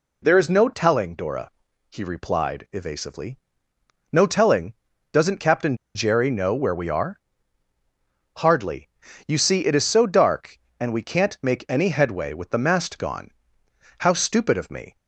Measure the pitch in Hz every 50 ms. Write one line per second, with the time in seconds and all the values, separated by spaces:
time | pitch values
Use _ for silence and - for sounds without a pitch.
0 | _ _ _ _ - 151 175 190 170 165 180 196 226 254 - - 165 170 156 123
1 | 98 85 85 82 90 76 67 64 - - _ _ _ _ _ _ _ _ - -
2 | 101 87 87 82 - - 92 82 78 67 71 69 - _ - 95 87 82 76 73
3 | - 71 69 69 73 110 135 _ _ _ _ _ _ _ _ _ _ _ _ _
4 | _ _ - 160 196 196 - 196 226 214 131 95 82 95 - _ _ _ _ _
5 | _ _ - 147 160 185 196 - - 156 165 - - 156 127 - _ _ _ 104
6 | 113 107 107 117 123 139 127 101 92 92 110 135 151 101 87 85 87 85 76 80
7 | 95 170 208 _ _ _ _ _ _ _ _ _ _ _ _ _ _ _ _ _
8 | _ _ _ _ _ _ _ - - 160 170 135 104 87 73 65 - _ _ _
9 | _ - - - - - 151 147 - - 190 190 - 156 156 151 - - - 220
10 | 240 202 170 196 147 98 80 - - - - _ _ _ _ _ 123 120 113 117
11 | 107 - - 170 190 202 - _ - 131 127 120 - - 123 139 180 202 139 131
12 | 147 120 98 87 78 71 76 82 90 _ - 117 123 160 185 180 170 - - _
13 | 98 78 60 50 - _ _ _ _ _ _ _ _ _ _ _ _ _ _ _
14 | - 180 180 - - - - 226 226 - 123 90 82 - 69 64 50 - _ _
15 | _